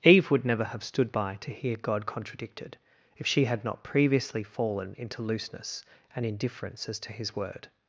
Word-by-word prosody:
Eve 175 0 +11
would 140 -3 +6
never 115 -2 +3
have 110 -1 -7
stood 130 -5 +1
by 100 -3 -1
to 100 - -9
hear 120 -4 -3
God 105 -2 -2
contradicted, - - -8 0.4
if - - -3
she 140 - +6
had 120 -3 -1
not 115 -3 -4
previously 135 -5 +4
fallen 100 -2 -3
into 120 -1 -8
looseness 110 -2 -4 0.3
and 125 - -2
indifference 115 +2 -4
as 110 0 -4
to 110 - -9
his 110 -1 -5
word. 100 -2 -6
110 Hz, 185 wpm, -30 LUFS, 105-125 Hz, 0.4 s, Eve